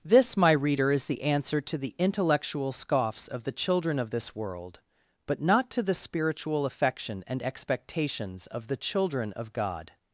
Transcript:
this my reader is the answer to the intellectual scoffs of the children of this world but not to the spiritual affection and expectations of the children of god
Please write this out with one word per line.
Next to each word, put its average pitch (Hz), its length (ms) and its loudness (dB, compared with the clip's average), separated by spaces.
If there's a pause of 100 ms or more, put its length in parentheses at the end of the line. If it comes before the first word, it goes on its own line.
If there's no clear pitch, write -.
this 233 320 6
my 175 160 8
reader 139 400 4
is 143 140 2
the - 160 -2
answer 147 400 0
to 151 160 -4
the 139 220 -6
intellectual 160 720 0
scoffs 123 560 -2
of 117 160 -6
the 139 80 -2
children 165 480 0
of 117 120 -2
this 117 240 -4
world 90 460 -8 (460)
but 143 160 -2
not 208 300 2
to 240 120 -2
the 185 100 0
spiritual 156 720 -2
affection 123 640 -2
and 127 160 -4
expectations 123 1040 -4
of 113 200 -8
the 131 100 -4
children 139 560 -2
of 113 180 -10
god 90 400 -4 (220)